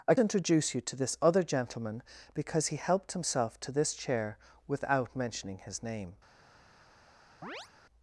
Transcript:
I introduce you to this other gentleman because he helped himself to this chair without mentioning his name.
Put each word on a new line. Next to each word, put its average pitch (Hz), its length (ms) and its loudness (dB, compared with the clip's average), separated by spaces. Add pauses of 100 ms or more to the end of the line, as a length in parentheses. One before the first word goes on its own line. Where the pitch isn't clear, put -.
I 165 100 8
introduce 185 560 4
you 123 80 -2
to - 160 -10
this 135 240 -2
other 175 220 6
gentleman 120 600 -2 (300)
because 151 340 -2
he 151 100 -4
helped 185 360 0
himself 135 480 -2
to - 100 -8
this 147 240 0
chair 110 440 -4 (280)
without 139 480 -2
mentioning 107 440 -6
his - 240 -12
name. 104 320 -8 (1900)